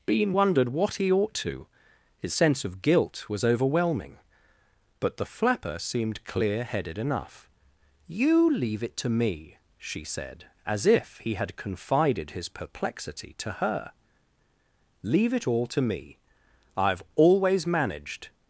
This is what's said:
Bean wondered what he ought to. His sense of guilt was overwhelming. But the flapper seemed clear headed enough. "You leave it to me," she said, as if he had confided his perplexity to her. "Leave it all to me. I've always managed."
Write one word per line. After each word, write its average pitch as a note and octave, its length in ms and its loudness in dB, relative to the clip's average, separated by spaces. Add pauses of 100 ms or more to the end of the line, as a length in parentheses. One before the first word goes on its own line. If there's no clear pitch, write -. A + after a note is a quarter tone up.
Bean G#3 280 2
wondered F#3 380 4
what E3+ 260 -2
he F#3+ 160 0
ought G3 240 2
to. C#2 320 -6 (500)
His F2+ 160 -6
sense D3+ 320 2
of F#2+ 180 -8
guilt C#3+ 460 2
was G#2 160 -2
overwhelming. C3+ 720 0 (840)
But - 180 -2
the - 80 -2
flapper G#3+ 520 -2
seemed A2 480 -4
clear G#2+ 380 -2
headed F2 340 -6
enough. A#2 520 -6 (560)
"You D#4 440 4
leave A#2 340 0
it - 140 -6
to B2+ 120 -2
me," G2 480 0 (200)
she - 260 -10
said, - 420 -10 (200)
as G#2+ 200 -2
if - 340 2
he A2 160 -4
had F#2+ 200 -6
confided A2 760 -2
his F2 160 -8
perplexity - 920 -10
to - 140 -8
her. - 400 -4 (1120)
"Leave G#3+ 320 2
it A#3+ 140 -2
all A#2+ 200 0
to - 120 -4
me. F#2+ 380 -4 (580)
I've F#2+ 280 0 (120)
always F#3 500 6
managed." A#2 640 -4 (200)